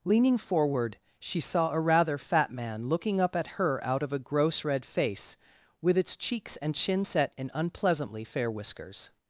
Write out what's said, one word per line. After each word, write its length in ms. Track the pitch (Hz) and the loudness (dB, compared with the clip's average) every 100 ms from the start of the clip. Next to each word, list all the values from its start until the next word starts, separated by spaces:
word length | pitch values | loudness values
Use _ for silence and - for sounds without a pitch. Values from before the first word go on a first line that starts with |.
Leaning 340 | 180 220 254 247 | 4 4 6 2
forward, 600 | - 170 147 135 117 - _ _ | 2 2 2 0 -2 -6 _ _
she 200 | - 170 | -6 -4
saw 320 | - 175 165 | -2 0 0
a 80 | 156 | 0
rather 380 | 160 165 156 143 | 4 4 4 -2
fat 340 | - 165 147 | 2 2 2
man 360 | 123 117 110 123 | -2 -6 -4 -2
looking 340 | 170 220 190 | -2 0 2
up 140 | 180 | 2
at 200 | 175 156 | 0 -4
her 280 | - 175 131 | -2 0 0
out 180 | - 135 | -2 -2
of 100 | 143 | -2
a 80 | 139 | -4
gross 460 | 127 147 156 156 | -2 2 2 0
red 200 | 151 139 | -2 -2
face 520 | - - 131 98 - - _ _ _ _ | -2 -2 -2 -2 -12 -20 _ _ _ _
with 160 | 170 180 | 2 2
its 200 | 175 - | 0 -6
cheeks 400 | - 240 - - | -4 -6 -8 -6
and 180 | 151 | -4
chin 300 | 147 - 190 | -2 0 0
set 300 | 196 165 139 - | 0 0 0 -2
in 140 | 131 | -6
unpleasantly 680 | 151 170 - 190 156 120 110 | -2 -4 0 0 0 -4 -8
fair 280 | 110 139 120 | -6 -2 -2
whiskers. 640 | 107 101 - 85 98 - _ | -4 -8 -10 -12 -12 -14 _